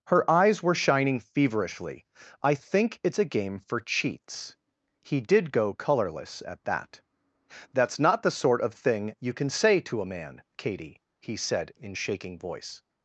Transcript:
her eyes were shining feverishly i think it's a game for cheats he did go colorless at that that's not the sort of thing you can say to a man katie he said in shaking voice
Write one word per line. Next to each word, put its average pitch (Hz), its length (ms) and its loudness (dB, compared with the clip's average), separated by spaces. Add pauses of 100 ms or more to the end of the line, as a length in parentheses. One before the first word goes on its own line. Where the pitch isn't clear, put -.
her - 220 4
eyes 185 340 4
were 175 120 4
shining 135 440 2
feverishly 104 840 -2 (360)
i 147 140 2
think 214 480 -2
it's - 160 0
a 208 60 2
game 98 340 -4
for - 200 -6
cheats - 760 -6 (460)
he 143 180 -2
did 175 320 2
go 107 220 2
colorless 92 720 -2
at - 180 -14
that - 380 -6 (720)
that's 127 260 0
not 175 240 2
the 185 80 2
sort 120 320 0
of 113 120 -4
thing 107 460 -2
you 123 140 -6
can 143 160 -4
say 208 320 4
to 117 200 -6
a 92 40 -4
man 80 360 -12 (140)
katie 80 440 -10 (200)
he 113 160 -10
said 92 420 -4
in 98 160 -14
shaking 92 460 -8
voice - 440 -12 (220)